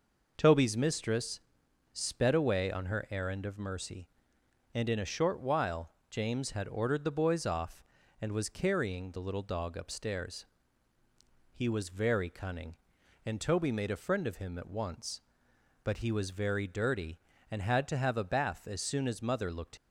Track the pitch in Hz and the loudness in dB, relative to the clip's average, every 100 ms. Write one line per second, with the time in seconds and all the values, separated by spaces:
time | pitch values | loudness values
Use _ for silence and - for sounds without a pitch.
0 | _ _ _ - 156 147 123 107 151 - | _ _ _ 6 8 10 6 4 0 0
1 | - 113 - - _ _ _ _ _ - | 0 0 -2 -10 _ _ _ _ _ -6
2 | - - 123 156 139 95 92 95 92 107 | -6 2 4 6 4 4 2 0 -2 -2
3 | - 98 92 95 101 101 98 92 - 98 | -2 -2 -2 -2 -4 -4 -4 -4 -6 -10
4 | 87 _ _ _ _ _ _ 117 117 110 | -14 _ _ _ _ _ _ -2 0 0
5 | 95 - 165 - 127 156 107 82 82 _ | 0 2 2 2 0 2 2 -2 -8 _
6 | _ - 110 120 135 104 95 101 117 147 | _ -2 -2 -2 -2 -4 -4 -2 0 2
7 | 151 147 160 170 123 82 82 - _ _ | 0 2 2 2 0 0 -2 -8 _ _
8 | _ _ 107 104 104 - 185 196 110 90 | _ _ -2 -2 -2 -2 0 2 0 -4
9 | 92 90 95 98 98 85 85 82 87 - | -6 -6 -4 -4 -2 -2 -2 -6 -10 -6
10 | 110 95 85 - - _ _ _ _ _ | -4 -4 -6 -10 -16 _ _ _ _ _
11 | _ _ _ _ _ - 120 107 90 92 | _ _ _ _ _ -2 0 0 -2 0
12 | 113 110 87 - 95 85 80 80 _ _ | 2 2 0 -4 -6 -6 -10 -14 _ _
13 | _ _ - 110 - 175 165 107 101 98 | _ _ -6 -4 2 2 2 0 0 -2
14 | - 196 139 - 92 87 - 101 101 - | 0 0 0 -4 -6 -6 -6 -6 -6 -6
15 | - - _ _ _ _ _ _ - 104 | -10 -10 _ _ _ _ _ _ -4 -2
16 | 117 107 95 95 101 101 98 104 120 120 | 0 0 -2 -2 0 0 -2 0 0 0
17 | 80 82 _ _ _ 107 98 127 139 143 | -4 -10 _ _ _ -4 2 2 2 0
18 | 131 117 95 131 135 87 - 98 - 139 | 0 0 0 0 0 -4 -8 -6 -2 0
19 | 131 110 113 127 95 82 82 - _ | 0 -2 -2 0 -2 -4 -8 -12 _